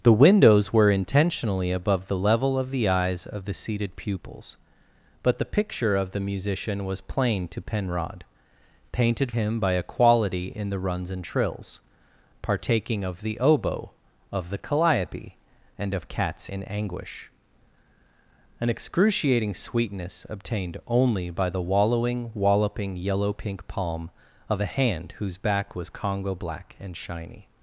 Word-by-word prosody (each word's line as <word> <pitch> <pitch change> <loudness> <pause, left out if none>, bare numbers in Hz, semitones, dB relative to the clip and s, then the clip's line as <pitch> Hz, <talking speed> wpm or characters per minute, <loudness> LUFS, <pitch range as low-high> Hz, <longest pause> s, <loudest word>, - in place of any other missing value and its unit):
The 120 -2 +9
windows 110 - +8
were 110 -2 +7
intentionally 100 - +2
above 95 +1 0
the 100 - -1
level 115 +8 +3
of 130 0 -2
the 125 -6 +1
eyes 90 -1 +1
of 100 -2 -8
the 100 - -4
seated 105 -3 -3
pupils; 100 -3 -8 0.6
but 125 - +2
the - - -4
picture 125 - +1
of 95 -1 0
the 100 - -4
musician 100 +1 -3
was 95 0 -4
plain 105 -4 -1
to 85 - -8
Penrod, 90 -6 -4 0.7
painted 120 +2 +1
him 115 0 -1
by 95 -3 +2
a 90 - +1
quality 105 -5 +3
in 105 -2 -4
the 100 - -2
runs 90 -1 -4
and 95 -1 -5
trills, 85 - -3 0.6
partaking 110 -2 0
of 90 0 -6
the 110 +1 -4
oboe, 145 +4 +2 0.4
of 95 -3 -4
the 100 +2 -5
calliope, 155 - 0 0.4
and 100 0 -3
of 95 -4 -4
cats - - -4
in 95 0 -6
anguish; 105 -3 -7 1.3
an 120 - +1
excruciating 130 - +2
sweetness 100 -6 -2
obtained 100 -4 -5
only 120 -8 +2
by 90 +1 0
the 90 0 -3
wallowing, 115 +6 +1
walloping 100 -1 +1
yellow 100 +2 -1
pink 100 -3 -8
palm 85 -2 -5 0.4
of 105 -1 0
a - - +1
hand 100 - -1
whose 95 -3 -5
back 100 -3 -1
was 90 -2 -6
Congo 100 -1 -3
black 90 +1 -9
and 95 -3 -10
shiny. 85 -2 -9
100 Hz, 150 wpm, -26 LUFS, 95-115 Hz, 1.3 s, The